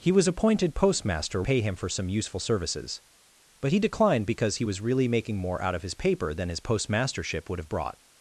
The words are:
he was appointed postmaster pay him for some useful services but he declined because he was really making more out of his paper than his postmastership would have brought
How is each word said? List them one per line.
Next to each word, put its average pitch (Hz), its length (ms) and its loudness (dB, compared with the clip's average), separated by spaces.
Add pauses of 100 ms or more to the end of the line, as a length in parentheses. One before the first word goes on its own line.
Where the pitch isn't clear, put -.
he 170 100 4
was 185 160 6
appointed 190 460 2
postmaster 95 680 2
pay 127 200 2
him 101 160 -2
for 92 120 -4
some 92 200 -4
useful 101 320 -2
services 82 600 -4 (600)
but 139 100 0
he 185 80 4
declined 117 480 2
because 110 300 0
he 117 80 -2
was 101 180 -2
really 127 260 2
making 113 300 0
more 90 240 -2
out 92 140 0
of 85 80 -6
his 90 100 -8
paper 123 400 -2
than 87 160 -4
his 85 100 -6
postmastership 107 880 -2
would 87 120 -6
have 78 100 -12
brought 80 300 -4 (220)